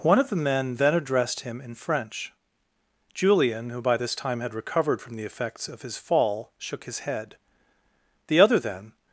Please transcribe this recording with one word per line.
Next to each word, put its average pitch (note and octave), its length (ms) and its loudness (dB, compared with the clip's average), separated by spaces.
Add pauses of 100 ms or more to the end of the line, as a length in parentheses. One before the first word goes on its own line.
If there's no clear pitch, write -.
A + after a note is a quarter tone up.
One F3 140 6
of C4 140 0
the G#3 40 -2
men C3+ 420 0
then C#3+ 180 4
addressed C3 460 0
him A#2+ 200 -10
in A#2+ 140 -14
French. - 580 -6 (800)
Julian, B2+ 560 2
who A#2+ 140 -8
by A#2+ 140 4
this A#2+ 200 -4
time B2 240 -4
had A#2 140 -6
recovered C#3 480 0
from A#2+ 160 -14
the G#2+ 80 -8
effects - 420 -8
of - 140 -14
his A#2+ 160 -10
fall, A2+ 600 0
shook - 280 -10
his - 140 -10
head. A2 360 -8 (920)
The D#3 120 4
other G#3+ 220 8
then G#2 320 -8 (200)